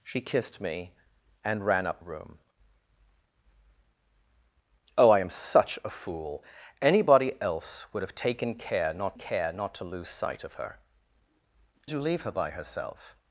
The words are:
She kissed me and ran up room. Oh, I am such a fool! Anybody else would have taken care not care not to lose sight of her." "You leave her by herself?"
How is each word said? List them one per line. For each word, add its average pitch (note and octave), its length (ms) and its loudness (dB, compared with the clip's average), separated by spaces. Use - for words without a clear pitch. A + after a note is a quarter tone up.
She - 180 -4
kissed - 380 -2
me F2+ 340 -6
and G#2+ 220 -2
ran F#2 220 4
up E2 140 -4
room. D#2+ 400 -12
Oh, A#2+ 120 10
I G2+ 100 8
am F2+ 100 -2
such - 540 2
a G#2+ 60 -6
fool! D#2+ 520 -8
Anybody C#3 580 6
else E2+ 520 -4
would G2+ 100 -4
have - 120 -8
taken B2+ 400 -2
care E2+ 380 -2
not F#2+ 240 -6
care F2+ 360 -4
not G2 240 -6
to - 80 -10
lose F2 260 -8
sight - 340 -6
of - 120 -14
her." - 240 -10
"You D3 100 -4
leave E3 220 0
her G#2+ 80 -4
by D#2+ 200 -2
herself?" - 680 -10